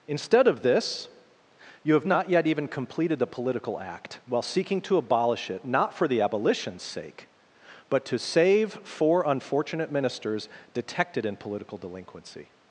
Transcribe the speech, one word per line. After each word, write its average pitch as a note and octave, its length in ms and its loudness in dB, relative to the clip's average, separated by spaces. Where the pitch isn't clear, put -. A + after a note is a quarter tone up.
Instead A3+ 400 4
of C3+ 140 2
this, B2+ 480 2
you D#3 120 4
have D3+ 100 4
not F#3 240 2
yet E3+ 180 4
even D3+ 200 0
completed D3+ 520 -2
the A#2+ 80 2
political A#2+ 520 -4
act, F2+ 460 -12
while A#2+ 160 0
seeking F#3 400 -2
to F#3+ 160 0
abolish A#2 520 2
it F#2 160 -6
not C3+ 280 2
for E3+ 140 0
the B2 140 2
abolition's G#2+ 640 0
sake, - 440 -12
but C3+ 160 0
to B2+ 120 -2
save G3 560 2
four E3 420 2
unfortunate D3 680 -2
Ministers A#2+ 560 -2
detected B2 520 -4
in G2+ 100 -4
political G#2 420 -10
delinquency. F2+ 760 -16